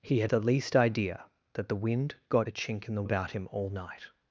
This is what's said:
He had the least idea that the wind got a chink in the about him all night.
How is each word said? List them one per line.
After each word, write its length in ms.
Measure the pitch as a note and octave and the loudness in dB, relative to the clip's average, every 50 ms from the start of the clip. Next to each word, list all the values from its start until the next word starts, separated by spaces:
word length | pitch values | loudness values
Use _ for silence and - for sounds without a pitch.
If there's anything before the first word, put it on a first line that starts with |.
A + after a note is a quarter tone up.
He 180 | - - C#3+ A#2 | 0 0 2 2
had 120 | G#2+ A2 | 4 2
the 100 | B2 A2 | 2 2
least 380 | G#2 A#2 B2+ C#3 - - - | 4 4 2 2 2 4 4
idea 480 | C3 A#2+ A#2+ G#2+ A2+ G#2 F2+ E2+ - - _ _ _ _ _ _ | 6 6 6 4 0 -2 -2 -4 -8 -14 _ _ _ _ _ _
that 140 | - G#2 - | -10 -4 -4
the 60 | A2+ | -4
wind 400 | G2 G#2 A2+ A#2 B2 C3+ D3 - _ _ _ | -2 0 0 0 0 -2 -4 -6 _ _ _
got 200 | - A#2 A2 | 2 2 2
a 40 | A2 | 2
chink 360 | - - - - A2 G#2 - | -4 -8 -6 -6 -6 -6 -6
in 80 | - G#2+ | -4 -4
the 80 | G#2 | -4
about 300 | G2+ G2+ A2 F#2+ F#2 - | 0 0 0 0 0 -2
him 180 | - G#2 F#2 - | -6 -8 -8 -6
all 180 | - G2+ G2 G2 | -6 -6 -4 -4
night. 380 | G2 F#2+ F2+ F2 - - - - _ _ _ _ | -6 -6 -8 -10 -12 -14 -16 -20 _ _ _ _